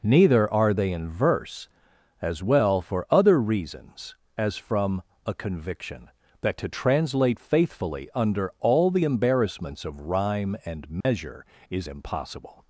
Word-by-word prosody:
Neither 120 - +6
are 105 0 +4
they 100 -2 0
in 80 -2 -6
verse, 80 - -1 0.5
as 85 +2 -4
well 105 -5 +4
for 90 0 -5
other 195 -7 +7
reasons 105 -7 -5 0.2
as 105 -2 -2
from 100 -3 -2 0.2
a - - -3
conviction 90 -6 -8 0.3
that - - -1
to - - -6
translate 135 -4 +1
faithfully 160 +2 -1
under 105 -5 0
all 160 +10 +4
the 185 -3 +2
embarrassments 125 - 0
of 70 -2 -9
rhyme 100 +4 -2
and 75 -3 -10
measure 90 - -4 0.2
is 90 -4 -5
impossible. 70 0 -10
105 Hz, 130 wpm, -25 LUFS, 90-125 Hz, 0.5 s, other